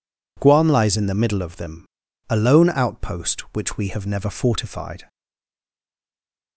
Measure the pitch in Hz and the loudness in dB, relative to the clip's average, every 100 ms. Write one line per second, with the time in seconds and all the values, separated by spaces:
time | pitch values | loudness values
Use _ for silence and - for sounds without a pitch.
0 | _ _ _ - 135 147 160 135 107 107 | _ _ _ 2 4 6 4 4 2 0
1 | 101 98 113 101 87 - 85 80 - _ | 0 0 0 -2 -6 -8 -12 -12 -20 _
2 | _ _ - 110 113 151 170 143 123 - | _ _ -4 0 4 6 6 2 -4 -4
3 | - 92 - - - 110 98 - 101 110 | -8 -6 -8 -10 -8 -8 -6 -6 -4 -4
4 | 98 101 101 - 123 113 - - 85 85 | -4 -4 -4 -2 0 0 -6 -10 -10 -12
5 | - _ _ _ _ _ _ _ _ _ | -16 _ _ _ _ _ _ _ _ _
6 | _ _ _ _ _ | _ _ _ _ _